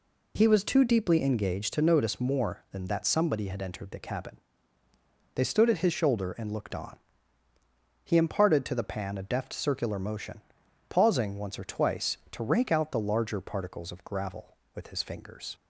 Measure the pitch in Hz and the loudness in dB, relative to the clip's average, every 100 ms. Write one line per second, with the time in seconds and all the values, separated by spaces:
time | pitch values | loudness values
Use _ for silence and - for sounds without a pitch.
0 | _ _ _ - 220 214 - 269 254 233 | _ _ _ 2 4 4 4 4 6 4
1 | 196 165 139 120 98 92 107 - 160 165 | 4 4 4 2 2 0 -2 0 4 4
2 | 110 - 123 139 101 87 _ 98 92 101 | 2 0 0 2 0 -2 _ -8 -4 -2
3 | - 156 165 110 98 95 95 - 95 98 | 0 0 2 0 -2 -4 -6 -8 -10 -10
4 | - 95 104 - _ _ _ _ _ _ | -6 -8 -8 -18 _ _ _ _ _ _
5 | _ _ _ - 131 - 233 190 180 - | _ _ _ -2 0 4 4 4 0 2
6 | 156 110 92 92 107 107 - 80 80 - | 2 2 -2 -4 -6 -6 -6 -10 -10 -16
7 | _ _ _ _ _ _ _ _ _ _ | _ _ _ _ _ _ _ _ _ _
8 | - 170 165 - 208 151 - 120 110 - | 2 2 2 4 4 4 2 -4 -4 -6
9 | 98 98 95 127 - - - 131 113 101 | -4 -6 -4 -4 -4 -4 -2 -2 -2 -2
10 | 98 110 - 104 _ _ _ _ _ - | -4 -6 -8 -14 _ _ _ _ _ 2
11 | 220 156 104 101 101 - - - 139 92 | 4 2 -2 -4 -8 -8 -10 0 0 0
12 | - - - - 113 185 254 156 156 117 | -6 -8 -12 -8 0 0 2 0 0 -2
13 | 104 110 110 101 - 101 90 - 85 87 | 0 0 0 -4 -4 -6 -6 -10 -10 -12
14 | - 98 95 92 - _ _ - - 92 | -6 -4 -4 -8 -18 _ _ -14 -10 -10
15 | - 90 - 92 - - | -8 -10 -12 -14 -14 -14